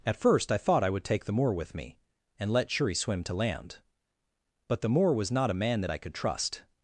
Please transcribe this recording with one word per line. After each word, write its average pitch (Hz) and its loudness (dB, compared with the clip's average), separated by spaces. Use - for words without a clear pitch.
At 110 -2
first - 4
I 107 2
thought 156 4
I 95 2
would 95 -2
take 107 0
the - -4
Moor 120 2
with 82 -6
me, 64 -10
and 104 -2
let 120 0
Xury 107 0
swim 92 -2
to - -4
land; 101 -4
but 120 -2
the 110 -2
Moor 165 4
was 107 0
not 127 0
a - 0
man 107 0
that 87 -2
I 78 -4
could - -12
trust. - -4